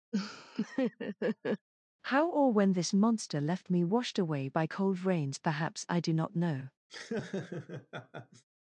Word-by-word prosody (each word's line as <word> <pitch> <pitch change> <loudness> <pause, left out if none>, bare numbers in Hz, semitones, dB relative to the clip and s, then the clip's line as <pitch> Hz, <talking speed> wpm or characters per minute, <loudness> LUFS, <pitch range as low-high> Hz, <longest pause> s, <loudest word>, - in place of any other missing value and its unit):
How 295 +4 +4
or 285 -6 +4
when 200 -3 +5
this 175 -2 0
monster 215 -7 +3
left 180 +5 -2
me 175 -1 +4
washed 235 +4 0
away 150 -8 0
by 160 +3 +1
cold 195 +2 -1
rains 155 -8 0
perhaps 160 -2 -2
I 175 - +2
do 165 0 0
not 160 +2 -1
know. 150 -6 -1
175 Hz, 115 wpm, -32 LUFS, 160-200 Hz, -, when